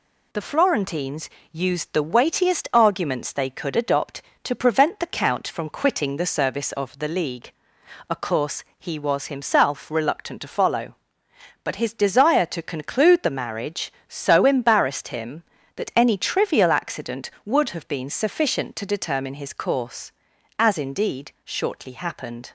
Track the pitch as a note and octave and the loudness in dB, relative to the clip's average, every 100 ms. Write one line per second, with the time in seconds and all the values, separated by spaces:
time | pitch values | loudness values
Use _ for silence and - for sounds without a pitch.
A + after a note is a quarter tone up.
0 | _ _ _ G#3+ - D4 F#4 C#4 F#3+ D#3+ | _ _ _ -10 -2 2 4 2 -2 -4
1 | C3+ D3+ - - _ D#3 F#3 F3+ - D#3 | -4 -6 -10 -18 _ -4 -2 -2 -2 -2
2 | D3+ A3 D#4 - F4+ F4 - A#3+ A3 F#3+ | 2 2 2 2 0 0 2 4 4 4
3 | D#3+ B2+ - - C3+ - C#3+ C3 A#3 D3 | -2 -2 -4 -4 -4 -4 -2 -2 2 0
4 | - - _ _ - B3 B3 G#3 D#4 - | 0 -10 _ _ -6 0 2 6 4 2
5 | E4+ - E3 B2 - - D#3+ - - - | -10 -2 0 0 -4 -8 -8 0 -2 0
6 | C#3 C#3+ F3 - C3+ C3 - - C3 C#3 | -4 -2 -2 0 0 -2 -6 -6 -8 -6
7 | D3+ F3 D3+ B2 - _ _ _ - - | -4 -2 -4 -6 -14 _ _ _ -20 -20
8 | - - - E3 D3 - - _ - D#3 | -10 -8 -2 0 0 -6 -14 _ -8 -4
9 | D3 C#3 - C#3 - D4+ F3+ D3 - D#3 | -2 -2 -4 -8 0 4 4 2 -2 0
10 | D#3 - - C3 - - F#3 B2 A2+ - | 0 -2 -8 -10 -6 2 2 2 -6 -14
11 | _ _ _ _ - _ - - A3+ - | _ _ _ _ -20 _ -8 -2 -4 0
12 | G3+ G3+ D4+ C4+ E3+ - - D#3+ - - | 2 6 6 4 2 -4 -6 -8 -4 4
13 | E4 F4 E3 C#3 A#2+ A2 C3+ - - _ | 6 6 2 -2 -4 -4 -6 -6 -10 _
14 | _ - - E3+ B3+ C4+ A#3 G#3+ C#3 - | _ -6 4 6 6 4 4 4 2 -2
15 | - A#2+ A2+ D#3 _ _ _ - - - | -8 -8 -8 -12 _ _ _ -10 -2 2
16 | A#3+ G3+ - F#4 G#4 C4+ F3 D3+ - - | 4 2 0 0 2 4 4 2 0 -10
17 | - C3 - - - C4+ C#4+ E3+ - C3+ | -8 -10 -10 -16 0 0 0 -6 -6 -6
18 | C3+ - G#3+ - D4+ - C3+ - F#3+ G3+ | -4 -4 -4 0 -2 0 -6 -8 -6 -4
19 | - C3+ C3+ C#3+ C#3+ - F#3+ C#3 A#2+ - | -2 -4 -4 -8 -10 -6 -2 -2 -2 -10
20 | - _ _ _ _ - A3+ F3 C3+ C#3 | -16 _ _ _ _ 0 0 2 -4 -2
21 | G#3+ C3+ C#3+ _ - - D3 - C3 B2 | -2 -4 -10 _ -12 -6 -4 -6 -14 -8
22 | E3+ - A#2 A#2+ - | -8 -8 -10 -10 -12